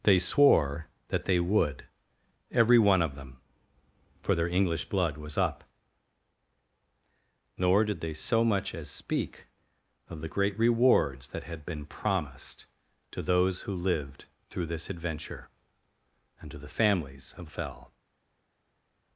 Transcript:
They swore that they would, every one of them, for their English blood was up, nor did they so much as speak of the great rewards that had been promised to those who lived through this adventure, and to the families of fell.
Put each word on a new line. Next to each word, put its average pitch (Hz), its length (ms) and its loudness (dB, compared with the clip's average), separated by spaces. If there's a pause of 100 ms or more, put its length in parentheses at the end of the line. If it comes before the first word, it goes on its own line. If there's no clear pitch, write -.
They 98 140 6
swore 85 680 2 (220)
that - 160 -2
they 92 140 2
would, 87 460 0 (640)
every 120 280 4
one 98 240 6
of 73 120 -2
them, 65 220 -10 (840)
for - 140 0
their 82 140 2
English 87 420 0
blood 87 260 0
was 76 220 -6
up, 90 260 0 (1900)
nor 92 300 4
did 98 160 -2
they 82 120 -4
so 117 300 0
much 104 300 0
as 76 160 -8
speak - 560 -6 (640)
of 78 120 -6
the 80 80 -4
great 98 280 0
rewards 110 680 2
that - 160 -6
had 80 240 -8
been 76 180 -4
promised 76 800 -4 (460)
to 92 100 -6
those 90 400 2
who 101 140 -4
lived 82 500 -2 (240)
through 87 160 -2
this 80 240 -6
adventure, 82 600 -6 (920)
and 80 100 -10
to 78 80 -10
the 69 100 -10
families 76 680 -2
of 82 120 -10
fell. - 460 -8 (1200)